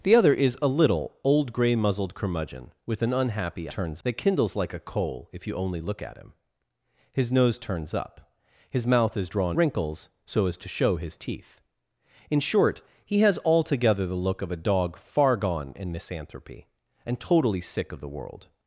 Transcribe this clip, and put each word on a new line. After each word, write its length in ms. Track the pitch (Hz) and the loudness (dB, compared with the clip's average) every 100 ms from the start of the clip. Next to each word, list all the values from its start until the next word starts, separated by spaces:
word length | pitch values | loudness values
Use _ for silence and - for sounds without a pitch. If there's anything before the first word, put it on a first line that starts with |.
The 120 | 185 | 6
other 180 | 233 180 | 6 6
is 240 | 139 135 - | 4 2 2
a 60 | 143 | 0
little, 480 | 143 147 82 65 _ | 4 4 4 -2 _
old, 300 | 135 147 135 | 2 2 0
grey 220 | 120 120 | 0 2
muzzled 400 | 117 104 98 95 | 2 2 0 -4
curmudgeon, 560 | - 98 85 78 65 62 _ - | -4 -4 -2 -6 -10 -16 _ -8
with 160 | 110 | -2
an 100 | 117 | 0
unhappy 560 | 127 127 104 87 - 78 | 0 -2 -2 -6 -6 -8
turns, 360 | - 87 78 | -4 -4 -4
that 100 | 127 | -6
kindles 420 | 117 196 180 110 | -2 0 2 0
like 180 | 104 87 | 0 -4
a 60 | 85 | -6
coal 500 | - 110 82 62 - | -6 -4 -4 -6 -12
if 120 | 92 | -12
you 100 | - | -8
only 260 | 76 95 87 | -4 -4 -4
look 200 | 82 101 | -6 -8
at 140 | 60 - | -10 -14
him; 200 | - _ _ _ _ _ _ _ _ | -20 _ _ _ _ _ _ _ _
his 220 | - 120 | -2 2
nose 240 | 127 123 - | 4 4 2
turns 360 | - 87 78 | -4 -6 -4
up; 400 | 104 - - - _ _ _ _ | -6 -6 -14 -20 _ _ _ _
his 180 | 131 117 | -2 2
mouth 300 | 123 110 110 | 2 2 0
is 100 | 90 | -4
drawn 300 | 104 90 | -2 0
wrinkles, 560 | 87 165 - 78 80 - _ | 2 0 0 -4 -6 -12 _
so 220 | - 113 95 | -4 0 0
as 100 | 85 | -2
to 100 | - | -10
show 300 | - 123 87 | -2 0 0
his 200 | 82 - | -4 -10
teeth; 440 | - 104 - _ _ _ _ _ _ _ _ | -10 -10 -12 _ _ _ _ _ _ _ _
in 100 | 147 | -2
short, 400 | - 214 131 - _ _ | 2 2 2 0 _ _
he 160 | _ 202 | _ 2
has 180 | 214 180 | 4 2
altogether 640 | 160 165 160 135 117 98 90 | 2 2 2 2 2 2 0
the 160 | 92 | 0
look 180 | 92 95 | -2 -2
of 100 | 90 | -6
a 120 | 87 | -4
dog 340 | 92 95 87 - | 0 0 0 -6
far 400 | - - 139 113 | -4 2 2 2
gone 340 | 98 82 69 62 | 0 -2 -6 -8
in 160 | 92 | -6
misanthropy, 760 | 85 - 82 73 65 - 60 _ _ _ _ | -6 -6 -10 -10 -14 -4 -4 _ _ _ _
and 160 | - 123 | -6 -6
totally 400 | - 170 127 95 | 2 4 4 0
sick 320 | - - - | -2 -4 -4
of 80 | 76 | -8
the 100 | 71 | -10
world. 380 | 71 52 - - _ | -8 -10 -14 -20 _